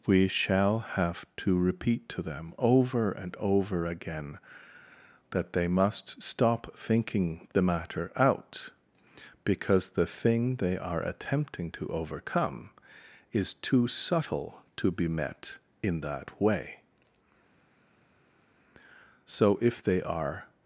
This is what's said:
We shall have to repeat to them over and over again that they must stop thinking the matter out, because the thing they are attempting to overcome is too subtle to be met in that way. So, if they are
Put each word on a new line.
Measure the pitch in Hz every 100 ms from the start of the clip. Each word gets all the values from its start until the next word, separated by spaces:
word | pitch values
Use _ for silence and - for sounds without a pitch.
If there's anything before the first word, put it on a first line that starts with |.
| -
We | 95 95
shall | - - 95 98 110
have | 110 - 87 87 - -
to | 104 90
repeat | 90 90 - 117 -
to | -
them | 85 71 82 -
over | 117 131 127 123 107
and | - 95 -
over | 101 98 98 90
again | 85 87 82 78 73 71 - - - - - - - _ _
that | 92 87
they | 90 87
must | 92 98 - - -
stop | - - 117 117 -
thinking | - - 113 113 107 87 80 -
the | 98
matter | 90 85 78 82 85
out, | - 131 - - - - _ _ _ _ - - _
because | - 95 - 95 -
the | - 85
thing | - 117 117 123 127
they | 92 92
are | 90 82
attempting | - - - 139 147 - 85
to | - -
overcome | 82 78 73 - 175 147 135 - _ _ - - - _
is | 107 92
too | - - 131 120
subtle | - - 170 - 71 73 - _ -
to | 98
be | 87 85
met | 80 69 - - - _ _
in | 101 82
that | 73 69 - -
way. | 107 104 - - _ _ _ _ _ _ _ _ _ _ _ _ _ _ _ _ _ _ _ - - - - _
So, | - - 104 101
if | 120 -
they | - 92
are | 82 82 73 85 - _